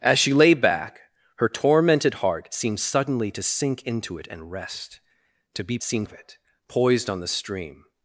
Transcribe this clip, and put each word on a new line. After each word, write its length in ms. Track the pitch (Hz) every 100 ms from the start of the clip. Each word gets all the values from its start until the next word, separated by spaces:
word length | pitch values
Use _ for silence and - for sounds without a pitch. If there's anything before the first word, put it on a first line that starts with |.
As 160 | - 131
she 160 | 139
lay 200 | 139 165
back, 480 | 151 104 85 82 - _ _ _ -
her 120 | 117
tormented 640 | - 143 156 170 151 143
heart 380 | - 98 82 -
seemed 260 | - 120 104
suddenly 520 | - 143 139 127 104
to 120 | 98
sink 400 | 95 - 143 127
into 340 | 127 117 - 85
it 100 | -
and 220 | 85 82
rest, 480 | 92 90 - - - _ _ _ _ _
to 100 | -
be 140 | 92 120
seemed 260 | - 117
of 100 | 104
it, 260 | - - - _ _ _
poised 400 | 123 123 123 110
on 120 | 95
the 60 | 87
stream. 580 | - - 95 80 69 _ _